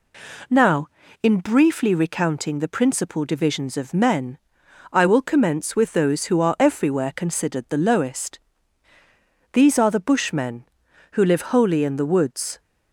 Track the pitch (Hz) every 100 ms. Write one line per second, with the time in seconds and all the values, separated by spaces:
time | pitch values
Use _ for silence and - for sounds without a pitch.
0 | _ - - - - 254 233 147 156 _
1 | - _ 226 208 196 240 320 - 220 170
2 | 160 - 170 151 - 147 160 - 254 -
3 | 180 160 151 147 156 - 135 143 127 175
4 | 247 170 127 135 _ _ _ - - 185
5 | 180 233 - 302 196 151 - - 220 180
6 | 147 147 - 170 165 - 190 - 156 139
7 | 135 - 175 - 151 131 - 147 190 226
8 | 131 - - - _ _ _ _ _ _
9 | _ _ _ _ _ 247 285 262 220 208
10 | - 277 - 151 127 120 - _ _ _
11 | _ - 180 175 - 254 220 160 143 139
12 | 147 185 139 - - - _ _ _